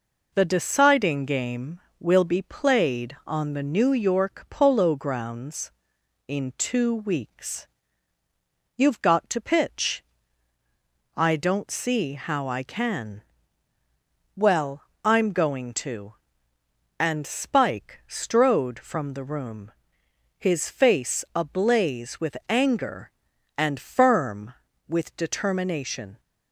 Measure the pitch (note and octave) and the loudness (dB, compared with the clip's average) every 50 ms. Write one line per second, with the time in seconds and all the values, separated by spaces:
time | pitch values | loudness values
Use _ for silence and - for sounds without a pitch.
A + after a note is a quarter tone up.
0 | _ _ _ _ _ _ _ G3 F#3+ E3 F#3+ F3 - - - - C#4 C#4+ C#4+ C4+ | _ _ _ _ _ _ _ 0 2 2 2 -2 0 -2 2 4 6 6 6 4
1 | G#3 E3+ D3 C#3+ C#3 C3 C#3+ C3 B2 B2 B2 A#2+ B2 D3 E3+ F3 _ _ _ _ | 2 0 0 0 -2 -2 -2 -2 -2 -4 -4 -6 -6 -8 -12 -14 _ _ _ _
2 | - E3+ F3+ F#3 F3+ E3+ F3 F#3+ - _ - - - C#4 C4 A#3 F3+ C#3 B2 A#2+ | 0 4 4 4 4 4 0 -2 -2 _ -12 -2 0 2 2 4 2 0 0 -4
3 | A#2+ A#2+ C3+ - _ - D#3 D#3 D3+ D3 C#3+ C#3+ C#3+ C#3+ D3+ F#3+ A#3+ C4+ C#4 B3 | -6 -8 -12 -16 _ -6 -4 -4 -4 -4 -4 -4 -4 -2 0 2 2 2 2 2
4 | G#3 F#3+ F#3 F#3 F#3+ F#3+ _ - - _ - - C#4+ C#4 C4+ A#3 F3+ E3+ D3+ C3+ | 0 2 2 2 0 -2 _ -16 -20 _ 0 4 4 4 6 4 4 2 2 0
5 | - C#3+ C3 A#2+ A2+ A#2 A#2 A#2 B2 C#3+ - - - - _ _ _ _ _ _ | -2 -4 -4 -4 -6 -6 -8 -10 -10 -10 -10 -10 -12 -12 _ _ _ _ _ _
6 | _ _ _ _ _ - C#3+ C#3+ C3+ C3 - - - - - B3 A#3+ A#3 A#3 A3 | _ _ _ _ _ -8 -6 -4 -4 -6 -4 -6 -6 -2 0 0 2 0 0 -2
7 | G#3 G#3 F3+ C#3 G#2+ _ _ _ - - - - - _ _ _ _ _ _ _ | -2 -2 -2 -2 -4 _ _ _ -12 -12 -12 -12 -14 _ _ _ _ _ _ _
8 | _ _ _ _ _ _ _ _ _ _ _ _ _ _ _ - C4 D4 A#3 _ | _ _ _ _ _ _ _ _ _ _ _ _ _ _ _ 2 2 2 2 _
9 | - F#3+ E3 - _ _ - A#3 _ - E4 E4+ C4 - _ - - - - - | 2 4 4 4 _ _ -8 -8 _ 0 2 2 2 0 _ -6 -4 -4 -4 -6
10 | _ _ _ _ _ _ _ _ _ _ _ _ _ _ _ _ _ _ _ _ | _ _ _ _ _ _ _ _ _ _ _ _ _ _ _ _ _ _ _ _
11 | _ _ _ - D#3+ E3 D#3+ D3 C#3 F3+ F#3+ G3+ - - - - - B3 B3 A#3 | _ _ _ 0 0 2 0 0 0 0 0 0 -4 -8 -10 -6 -2 -2 0 0
12 | E3+ C3+ C#3 C#3 - - D#3 D3 C#3 C3 B2 C3 C3 - - G3+ A#3+ A#3+ G#3 C#3+ | -2 -4 -6 -10 -6 -6 -4 -4 -2 -4 -4 -6 -6 -8 -6 -4 -4 -2 -2 -4
13 | A2 G#2+ G2+ G#2 _ _ _ _ _ _ _ _ _ _ _ _ _ _ _ _ | -6 -8 -12 -14 _ _ _ _ _ _ _ _ _ _ _ _ _ _ _ _
14 | _ _ _ _ _ _ _ F#3+ G#3 G#3 F#3 D#3+ D3 C#3 C#3 C#3+ _ _ _ _ | _ _ _ _ _ _ _ 2 4 4 4 4 0 -4 -8 -12 _ _ _ _
15 | - G#3+ A3+ A3+ A3+ G#3+ F3 F#3 E3 D3 C#3 C3 B2+ A#2+ A#2 - - C#3+ A#2+ G#2 | 2 4 4 4 4 2 2 2 0 2 0 -4 -8 -6 -8 -6 -6 -6 -8 -8
16 | G2+ G#2 - _ _ _ _ _ _ _ _ _ _ _ _ _ _ _ _ _ | -10 -14 -18 _ _ _ _ _ _ _ _ _ _ _ _ _ _ _ _ _
17 | D#3+ E3 D#3+ D3+ D3 - - - - - - C#4 B3+ F#3 - - _ - - - | 0 0 0 -2 -6 -8 -10 -12 -8 2 4 4 4 4 0 -6 _ -16 -20 -20
18 | _ _ - - - - - A#3 B3+ C4+ A3+ D#3 C3 B2+ A#2 - - - - D#3 | _ _ -12 -12 -6 0 4 4 6 6 4 2 0 -2 -6 -10 -14 -6 -6 -6
19 | D3 C#3+ C3 C#3 C3+ C3+ D3+ D3 C3 A#2 A2 G#2+ G2+ G#2+ _ _ _ _ _ _ | -4 -4 -8 -8 -8 -6 -6 -6 -6 -6 -8 -10 -14 -16 _ _ _ _ _ _
20 | _ _ _ _ _ _ _ _ - F#3+ F3+ D#3+ - - - - C4+ B3+ G3+ C#3 | _ _ _ _ _ _ _ _ 0 0 2 2 -2 -8 0 2 4 4 4 2
21 | B2 - - - - _ _ E3+ E3+ D3 _ F#3 G3 A#3 A#3+ A3+ G3 D3+ B2+ A#2+ | -2 -6 -8 -8 -8 _ _ -4 -4 -4 _ -2 0 2 2 2 0 0 -2 -6
22 | A#2+ - - - E3 D3 - - _ - A3 B3 C#4 C#4 B3 G#3 - - - F#2+ | -10 -12 -8 -6 -6 -6 -6 -8 _ -2 0 2 2 2 2 0 -2 -6 -8 -12
23 | - - _ _ _ _ _ _ _ _ _ - D#3 D3+ C#3+ C3 - - - - | -16 -18 _ _ _ _ _ _ _ _ _ -2 -2 -2 -2 -6 -10 -4 4 4
24 | B3+ B3+ A#3+ F3 C#3 A#2 G2+ G2+ G#2 A2+ - _ _ _ _ _ _ - D#3+ E3+ | 6 6 6 4 0 -2 -6 -8 -12 -14 -16 _ _ _ _ _ _ -2 -2 -2
25 | D#3+ - _ - E3+ - - - - G3 F#3+ F#3 F#3 F#3 E3+ D3 C3 - - - | -2 -4 _ -6 -6 -4 -4 -4 -2 -2 -2 0 -2 -2 -4 -4 -4 -6 -8 -8
26 | G#2+ G2 G#2 _ _ _ _ _ _ _ | -10 -12 -14 _ _ _ _ _ _ _